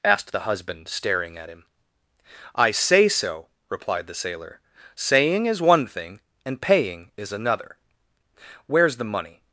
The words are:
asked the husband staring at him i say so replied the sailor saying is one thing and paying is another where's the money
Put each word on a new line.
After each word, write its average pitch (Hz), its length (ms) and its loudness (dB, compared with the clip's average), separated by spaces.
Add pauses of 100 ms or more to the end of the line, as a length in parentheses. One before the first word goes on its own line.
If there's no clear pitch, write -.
asked 101 280 2
the 95 100 -4
husband 87 460 -6
staring 87 500 -4
at 82 120 -14
him 85 160 -20 (880)
i 117 160 4
say 196 380 4
so 82 380 -4 (220)
replied 87 380 -4
the 87 80 -16
sailor 85 460 -10 (340)
saying 165 520 2
is 220 140 -4
one 165 260 6
thing 87 340 -12 (240)
and 131 160 -8
paying 95 560 0
is 104 160 -10
another 110 440 -4 (880)
where's 151 300 2
the 120 80 -4
money 92 360 -6 (120)